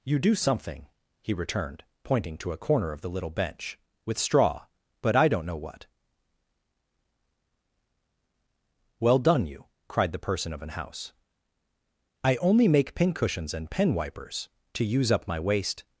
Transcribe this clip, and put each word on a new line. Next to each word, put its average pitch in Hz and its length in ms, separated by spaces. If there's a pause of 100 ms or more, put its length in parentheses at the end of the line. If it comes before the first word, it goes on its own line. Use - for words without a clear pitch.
'You 143 140
do 175 160
something,' 82 540 (340)
he 110 120
returned, 85 500 (200)
pointing 82 360
to 87 120
a 80 60
corner 110 340
of 73 100
the 92 80
little 87 200
bench, 80 480 (280)
'with 113 120
straw; 98 480 (360)
but 110 140
I 143 120
don't 98 180
know 85 100
what.' 76 300 (3250)
'Well 120 200
done 127 260
you!' 71 200 (220)
cried 92 240
the 85 80
person 87 340
of 73 80
an 78 80
house. - 440 (1080)
'I 131 140
only 220 300
make 147 280
pincushions 120 580
and 80 160
pen 185 240
wipers, 73 560 (240)
to - 120
use 117 260
up 104 160
my 85 120
waste. 98 440 (160)